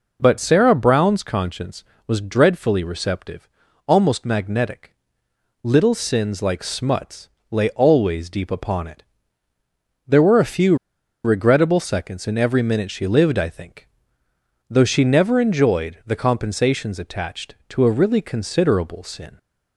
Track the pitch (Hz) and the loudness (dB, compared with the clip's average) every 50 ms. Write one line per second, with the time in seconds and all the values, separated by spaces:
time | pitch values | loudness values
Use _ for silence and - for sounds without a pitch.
0 | _ _ _ _ - 127 113 - - - 160 185 233 254 214 131 107 120 131 143 | _ _ _ _ 2 2 2 2 0 2 2 4 4 4 2 4 4 2 4 4
1 | 165 196 208 190 - - - 101 92 90 - - 90 95 - - _ _ _ _ | 2 2 0 -2 -4 -6 -4 -4 -4 -4 -6 -10 -12 -12 -12 -18 _ _ _ _
2 | _ - 113 104 101 98 - 117 147 190 180 - - 117 101 95 85 82 85 - | _ -4 -4 -4 -4 -4 2 4 4 4 2 0 -2 -2 0 0 -2 -4 -8 -6
3 | - 101 92 - - - 85 - _ _ _ _ _ _ _ _ _ - 156 196 | -4 -6 -6 -6 -8 -16 -16 -16 _ _ _ _ _ _ _ _ _ 2 2 4
4 | 202 156 117 - _ 123 113 104 101 101 104 117 123 107 - _ - _ _ _ | 4 2 0 -2 _ -4 -4 -2 -2 -4 -4 -4 -4 -4 -6 _ -20 _ _ _
5 | _ _ _ _ _ _ _ _ _ _ _ _ - 117 123 147 190 233 233 - | _ _ _ _ _ _ _ _ _ _ _ _ -4 2 2 4 4 4 0 -2
6 | - - 131 117 107 107 101 92 101 95 92 87 - - - - 127 135 131 - | -4 -4 -2 -2 -2 -2 -4 -4 -4 -4 -4 -4 -8 -10 -10 -6 -4 -4 -4 -4
7 | - _ - - - _ _ _ _ _ 113 107 104 107 - - 127 151 160 135 | -4 _ -20 -20 -20 _ _ _ _ _ -4 -2 -2 -2 0 2 4 4 4 4
8 | 104 90 85 82 85 85 - 104 92 - 95 90 - - 98 90 80 80 - _ | 2 0 -4 -4 -8 -8 -8 -8 -6 -6 -8 -8 -6 -6 -6 -6 -6 -10 -16 _
9 | _ _ _ _ _ _ _ _ _ _ _ _ _ _ _ _ _ _ _ _ | _ _ _ _ _ _ _ _ _ _ _ _ _ _ _ _ _ _ _ _
10 | _ 127 135 147 151 190 226 233 170 - - - 185 190 175 135 _ _ _ _ | _ 2 4 4 6 6 4 4 2 0 0 0 2 2 2 2 _ _ _ _
11 | _ _ _ _ - 113 110 98 104 117 131 143 165 165 175 180 - - - 90 | _ _ _ _ 0 0 0 2 4 4 4 4 4 2 0 -2 -2 -2 -6 -6
12 | - - 95 92 - 107 107 113 120 120 123 127 117 113 110 107 101 95 - - | -6 -8 -14 -10 -8 -6 -2 -2 -2 0 0 0 0 0 -2 -2 -4 -6 -8 -6
13 | 98 92 104 143 170 160 131 98 82 82 - - 87 - _ - _ _ _ _ | -4 0 2 2 2 2 0 -2 -4 -4 -8 -14 -20 -20 _ -20 _ _ _ _
14 | _ _ _ _ _ _ _ _ _ _ _ _ _ _ 117 127 127 113 - - | _ _ _ _ _ _ _ _ _ _ _ _ _ _ 2 2 2 2 2 0
15 | 135 127 131 156 185 214 247 247 240 226 185 139 139 120 95 82 80 80 85 _ | 2 4 4 2 2 2 0 0 0 0 2 2 2 2 2 0 -4 -8 -12 _
16 | _ 110 113 - - 127 123 117 - 107 101 - 123 131 135 - - 110 98 92 | _ -8 -6 -2 0 -2 -2 -2 -4 -8 -2 -2 0 0 0 -2 -6 -8 -8 -8
17 | 87 _ - 101 85 82 - - - - - _ _ _ - - 127 117 110 127 | -12 _ -10 -10 -10 -10 -10 -14 -18 -18 -20 _ _ _ -2 0 2 2 2 2
18 | 180 208 240 220 - - - 117 101 - - 170 180 160 110 92 82 78 85 87 | 0 0 0 -2 -4 -4 -8 -8 -8 -4 -4 -2 0 0 0 0 -2 -6 -12 -18
19 | 90 - - - 82 - - _ _ _ _ _ _ _ _ | -16 -18 -18 -18 -18 -20 -20 _ _ _ _ _ _ _ _